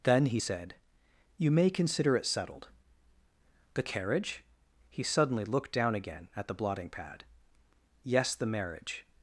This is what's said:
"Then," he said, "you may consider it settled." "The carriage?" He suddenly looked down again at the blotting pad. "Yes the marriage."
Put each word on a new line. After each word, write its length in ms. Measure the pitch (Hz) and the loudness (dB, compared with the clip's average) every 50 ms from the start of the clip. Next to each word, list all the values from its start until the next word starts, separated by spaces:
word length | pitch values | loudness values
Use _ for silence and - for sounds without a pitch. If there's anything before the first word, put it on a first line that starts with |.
| - | 6
"Then," 240 | 131 123 131 147 | 6 6 6 6
he 120 | 131 113 | 4 2
said, 380 | 110 - - 98 87 87 90 - - _ _ _ _ _ _ _ _ _ _ _ | 0 -2 -2 -4 -6 -8 -14 -16 -20 _ _ _ _ _ _ _ _ _ _ _
"you 140 | - 165 147 | 0 2 4
may 200 | 151 165 180 185 | 4 6 4 4
consider 460 | 185 - 175 160 - - 147 147 131 | 4 2 0 0 0 2 4 4 4
it 100 | 113 - | 4 2
settled." 420 | - - 110 92 - - 135 - - - _ _ _ - _ _ _ _ _ _ _ _ _ _ _ _ _ _ _ _ | -2 -4 -4 -4 -6 -10 -16 -18 -20 -20 _ _ _ -20 _ _ _ _ _ _ _ _ _ _ _ _ _ _ _ _
"The 80 | 139 | -4
carriage?" 600 | 127 - - 104 92 98 127 185 214 - - - _ _ _ _ _ _ _ _ _ _ | -4 -2 -4 -4 -2 0 0 0 0 -4 -10 -12 _ _ _ _ _ _ _ _ _ _
He 140 | - - | -8 -6
suddenly 420 | 127 - - 160 151 135 127 113 104 | -4 0 2 2 2 2 2 -2 -2
looked 280 | 104 117 139 - - | 0 0 -2 -2 0
down 220 | - 123 117 117 110 | 0 2 2 2 0
again 340 | 101 95 90 80 85 87 - _ | 0 -4 -6 -12 -12 -14 -12 _
at 120 | 104 101 | -10 -6
the 80 | - 101 | -6 -4
blotting 340 | 92 110 101 98 98 87 85 | -2 -2 -2 -2 -4 -6 -10
pad. 360 | - - 80 73 - - - - - - _ _ _ _ _ _ _ _ _ _ _ _ | -10 -10 -10 -12 -14 -16 -20 -20 -20 -20 _ _ _ _ _ _ _ _ _ _ _ _
"Yes 320 | _ 127 120 127 131 - - | _ 0 0 2 2 0 -4
the 120 | - 127 | -4 -2
marriage." 600 | 110 107 107 98 87 80 - - - - - - _ _ _ | -2 -2 -2 -4 -4 -8 -10 -10 -12 -12 -12 -14 _ _ _